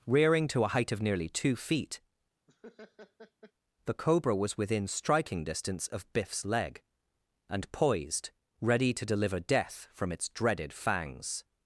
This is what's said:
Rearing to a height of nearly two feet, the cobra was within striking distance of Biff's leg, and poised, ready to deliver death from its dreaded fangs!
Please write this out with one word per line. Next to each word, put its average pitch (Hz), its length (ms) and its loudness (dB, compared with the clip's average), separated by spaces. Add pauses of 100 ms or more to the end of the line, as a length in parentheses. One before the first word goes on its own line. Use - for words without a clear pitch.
Rearing 156 400 6
to 127 160 2
a 104 60 2
height 123 220 0
of 110 100 -2
nearly 98 280 0
two - 260 0
feet, - 460 -4 (1800)
the 113 80 -4
cobra 156 420 2
was 101 220 0
within 104 300 0
striking 147 560 0
distance 85 440 -4
of - 240 -10
Biff's - 320 -4
leg, 98 380 -4 (680)
and 98 220 -4
poised, 90 600 0 (300)
ready 120 320 4
to 117 140 -6
deliver 101 320 0
death - 540 -2
from 90 200 -4
its - 160 -6
dreaded 90 440 0
fangs! 78 720 -4 (220)